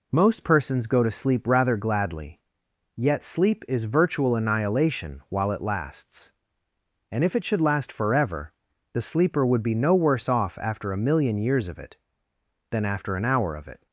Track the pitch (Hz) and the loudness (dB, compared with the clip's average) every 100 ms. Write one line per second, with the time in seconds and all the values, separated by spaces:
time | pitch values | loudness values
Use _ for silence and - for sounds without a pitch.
0 | _ 139 208 - - 156 - 131 113 127 | _ 4 4 2 2 2 4 -2 2 2
1 | 113 - 135 127 117 127 127 110 110 104 | 2 0 0 0 2 2 4 0 0 0
2 | 98 80 78 - _ _ _ _ _ - | -2 -4 -10 -16 _ _ _ _ _ -2
3 | 131 143 - - 196 214 - 127 110 139 | 0 0 -2 0 2 0 -4 -4 0 2
4 | 170 - 131 117 110 110 104 113 156 - | 2 2 0 2 0 0 0 0 0 -2
5 | 78 69 _ 98 98 98 101 98 71 - | -10 -12 _ -2 -2 -2 -2 -4 -6 -14
6 | - - - _ _ _ _ _ _ _ | -16 -16 -16 _ _ _ _ _ _ _
7 | _ 113 175 240 - 202 156 147 - - | _ -2 0 -2 -2 0 2 0 -4 -2
8 | 107 131 131 80 76 _ _ _ _ 120 | 0 2 0 -4 -10 _ _ _ _ -6
9 | - 160 180 147 127 123 110 110 143 185 | -2 0 0 2 2 2 2 0 2 4
10 | 160 127 - 123 98 - 110 110 101 95 | 4 2 0 0 0 -4 -6 -4 -4 -2
11 | 120 160 135 104 113 135 92 78 67 - | 0 2 2 0 0 0 -2 -10 -16 -20
12 | _ _ _ _ _ _ _ 113 104 101 | _ _ _ _ _ _ _ -2 -2 -2
13 | - 92 117 131 92 76 73 - _ | -4 -2 0 0 -2 -6 -12 -18 _